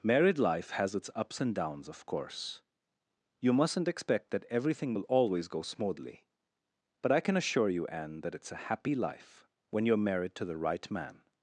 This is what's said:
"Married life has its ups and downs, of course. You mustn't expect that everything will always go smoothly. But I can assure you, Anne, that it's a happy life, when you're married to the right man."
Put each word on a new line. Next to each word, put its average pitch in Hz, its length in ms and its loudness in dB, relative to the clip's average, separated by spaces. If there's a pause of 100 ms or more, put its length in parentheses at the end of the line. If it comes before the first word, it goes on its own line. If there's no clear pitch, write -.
"Married 151 360 4
life 87 320 2
has 98 240 -2
its - 200 -4
ups - 240 -6
and 123 140 0
downs, 76 340 -4
of - 180 -16
course. - 560 -8 (800)
You 123 140 4
mustn't 160 340 2
expect - 440 0
that 101 180 -2
everything 127 460 -2
will 101 100 -2
always 98 440 2
go 82 140 -6
smoothly. 78 640 -6 (760)
But 123 100 2
I 143 80 6
can 190 180 2
assure 120 320 2
you, 87 180 0
Anne, 78 340 -8
that 82 140 -6
it's - 160 -14
a - 180 -10
happy 139 260 -2
life, - 500 -4 (260)
when 107 140 2
you're 113 120 6
married 95 380 0
to 110 100 -4
the 85 120 -6
right 80 320 -2
man." 78 320 -6 (220)